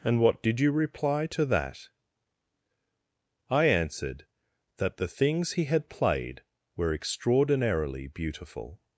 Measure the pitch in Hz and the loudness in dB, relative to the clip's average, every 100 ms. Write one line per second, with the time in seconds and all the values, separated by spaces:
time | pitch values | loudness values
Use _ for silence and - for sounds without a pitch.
0 | 120 120 113 - 110 117 147 147 156 - | 2 4 4 4 0 2 2 2 -2 -2
1 | 143 147 160 - 143 95 69 - - _ | -2 -2 -2 -2 2 2 0 -10 -20 _
2 | _ _ _ _ _ _ _ _ _ _ | _ _ _ _ _ _ _ _ _ _
3 | _ _ _ _ _ 135 160 92 80 - | _ _ _ _ _ 2 4 4 0 -4
4 | 71 65 - _ _ _ _ - 95 - | -8 -10 -18 _ _ _ _ -4 -4 -2
5 | 92 - 139 165 175 - 143 160 - - | -6 0 0 0 -2 -4 0 -2 -2 -2
6 | 117 71 62 65 _ _ _ - 82 78 | 0 0 -4 -12 _ _ _ -4 -2 -2
7 | - - 120 127 143 139 120 82 73 67 | -6 -4 0 2 2 2 2 0 -2 -6
8 | 69 78 80 - 71 - 58 92 _ | -10 -6 -6 -6 -12 -12 -12 -16 _